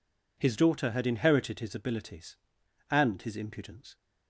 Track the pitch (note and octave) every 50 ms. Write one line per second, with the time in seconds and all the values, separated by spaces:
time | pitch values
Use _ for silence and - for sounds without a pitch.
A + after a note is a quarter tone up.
0 | _ _ _ _ _ _ _ _ - C3+ A2 - E3 E3 D#3 - - A#2+ G#2+ B2+
1 | A#2+ B2+ A#2 G#2+ C#3 E3 D3+ C3 - - A2 - A#2+ G#2 - A2 - B2 A#2 A2
2 | - - F2+ D#2+ - - - _ _ _ _ _ _ _ _ _ _ _ C#3+ D3
3 | D3 A#2+ G2 F#2 - A#2 G#2 G#2+ G#2+ G#2+ - - - - - - - - - _
4 | _ _ _ _ _